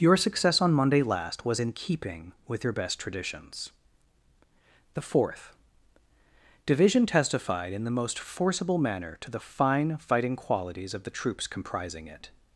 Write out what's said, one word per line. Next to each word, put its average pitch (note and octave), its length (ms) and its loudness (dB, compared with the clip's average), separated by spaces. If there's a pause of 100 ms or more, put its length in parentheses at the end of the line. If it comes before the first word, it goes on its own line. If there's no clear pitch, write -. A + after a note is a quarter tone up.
Your E3+ 160 8
success F#3 440 2
on F3 120 6
Monday C#3 300 4
last F#2 420 -4
was A#2+ 160 0
in A#2 140 -2
keeping F2+ 580 -6 (160)
with A#2 160 -6
your B2 80 0
best G2+ 300 -4
traditions. F2+ 720 -10 (1200)
The D#3 80 -6
fourth. - 520 0 (1120)
Division G3 400 6
testified F#2+ 680 0
in G#2+ 120 -4
the A#2+ 120 0
most A#2+ 220 -2
forcible F3+ 580 -2
manner F#2 440 -2
to - 100 -12
the A2+ 80 -6
fine C#3+ 580 0
fighting B2 400 0
qualities F#2 560 -4
of G2 120 -8
the - 120 -8
troops - 300 -4
comprising F2 600 -8
it. D2+ 220 -18 (260)